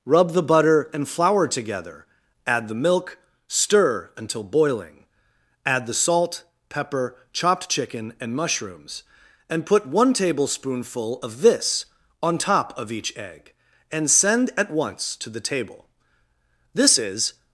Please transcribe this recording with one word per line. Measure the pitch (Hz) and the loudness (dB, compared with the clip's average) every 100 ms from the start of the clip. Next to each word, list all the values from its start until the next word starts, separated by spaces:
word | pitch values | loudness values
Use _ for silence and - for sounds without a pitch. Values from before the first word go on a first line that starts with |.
Rub | - 160 175 | 4 4 4
the | 170 | 0
butter | 151 160 156 156 135 | 4 4 6 4 2
and | 151 139 | -6 -6
flour | - 175 202 156 | 0 2 2 0
together, | 135 110 98 85 76 _ _ _ _ - | -2 -4 -8 -8 -18 _ _ _ _ -2
add | 120 110 | -2 -2
the | |
milk, | 110 160 180 185 - _ _ _ | -2 0 0 -2 -18 _ _ _
stir | - - 208 165 104 85 - | -2 2 4 4 0 -10 -16
until | 110 117 | -10 -10
boiling, | 101 147 147 117 82 76 _ _ _ _ _ _ | -2 2 2 0 -8 -20 _ _ _ _ _ _
add | 139 131 | -2 -2
the | 117 | -2
salt, | 113 - 170 170 - _ _ _ | -2 2 2 0 -6 _ _ _
pepper, | 147 143 139 123 - _ | -8 -4 -4 -4 -8 _
chopped | - 170 185 - | -2 0 0 -2
chicken | 156 120 117 110 - | -4 -4 -8 -12 -10
and | 117 | -8
mushrooms, | 127 165 - 104 82 73 - _ _ _ _ _ | -4 -4 -4 -6 -14 -16 -18 _ _ _ _ _
and | 165 | -6
put | 151 208 | 2 0
one | 165 165 262 | 2 2 4
tablespoonful | 247 185 143 139 - 135 127 117 123 113 120 | 4 0 0 -2 -2 -4 -6 -6 -8 -6 -6
of | 123 113 | -8 4
this | 214 151 - - - _ _ _ | 4 4 -2 -6 -8 _ _ _
on | 165 170 | -2 0
top | - 190 - - | 2 0 0 -10
of | 110 | -8
each | 113 - 123 | -8 -8 -10
egg | 98 78 _ _ _ _ _ | -14 -16 _ _ _ _ _
and | 156 151 | -4 2
send | 202 196 233 254 | 4 4 2 2
at | - 208 | 0 -2
once | 156 120 87 - - | -2 -2 -4 -10 -10
to | 117 | -10
the | 110 | -8
table. | - 139 101 - _ _ _ _ _ _ _ _ _ | -6 -6 -6 -12 _ _ _ _ _ _ _ _ _
This | 175 269 - | 2 4 4
is | 104 101 - - _ | 0 -4 -6 -6 _